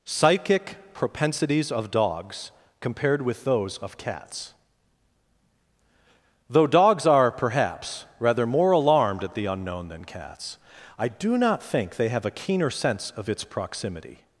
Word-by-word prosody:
Psychic 195 +3 +1
Propensities 150 -2 -1
of 110 -3 -4
Dogs 110 -1 -2 0.3
compared 140 +4 -1
with 125 -3 -4
those 100 -8 -1
of - - -12
Cats - - -9 2.0
Though 155 0 +6
dogs 180 +4 +6
are, 135 -6 +7
perhaps, - - -2 0.2
rather 120 +1 +2
more 170 +10 +3
alarmed 145 - +4
at 95 - -8
the 105 - -4
Unknown 95 -2 -6
than 85 +1 -15
cats, 85 - -12 0.4
I 115 - 0
do 210 - -2
not 235 -3 +2
think 230 - -3
they 115 -2 0
have 120 -2 -3
a 105 - -2
keener 185 - -1
sense - - -3
of - - -10
its - - -4
proximity. 80 -2 -9
140 Hz, 140 wpm, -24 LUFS, 110-170 Hz, 2.0 s, are